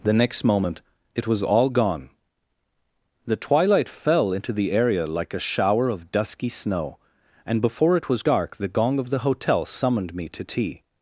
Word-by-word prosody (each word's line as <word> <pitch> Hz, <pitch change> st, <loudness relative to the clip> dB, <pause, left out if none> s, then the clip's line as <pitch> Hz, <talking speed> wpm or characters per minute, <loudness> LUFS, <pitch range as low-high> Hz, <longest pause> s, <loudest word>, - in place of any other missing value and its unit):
The 105 Hz, -, +3 dB
next 120 Hz, +2 st, +2 dB
moment, 95 Hz, -5 st, +1 dB, 0.3 s
it 120 Hz, -1 st, -4 dB
was 110 Hz, -3 st, +1 dB
all 115 Hz, +7 st, +4 dB
gone. 100 Hz, -, 0 dB, 1.2 s
The 110 Hz, -, +1 dB
twilight 170 Hz, -, +3 dB
fell 155 Hz, -, +1 dB
into 100 Hz, +6 st, -4 dB
the 105 Hz, -3 st, -1 dB
area 115 Hz, -6 st, +2 dB
like 80 Hz, +2 st, -5 dB
a -, -, -4 dB
shower 105 Hz, +6 st, +2 dB
of 90 Hz, -6 st, -7 dB
dusky 110 Hz, +3 st, -2 dB
snow, 90 Hz, -, -1 dB, 0.5 s
and 115 Hz, 0 st, -1 dB
before 155 Hz, +10 st, +3 dB
it 165 Hz, -, -6 dB
was 125 Hz, -4 st, +1 dB
dark, -, -, +1 dB
the 100 Hz, -, -3 dB
gong 115 Hz, +8 st, 0 dB
of 125 Hz, -2 st, -4 dB
the 135 Hz, 0 st, 0 dB
hotel 135 Hz, -1 st, 0 dB
summoned 115 Hz, -10 st, -1 dB
me 90 Hz, -2 st, -7 dB
to -, -, -9 dB
tea. -, -, -4 dB
110 Hz, 180 wpm, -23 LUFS, 95-125 Hz, 1.2 s, all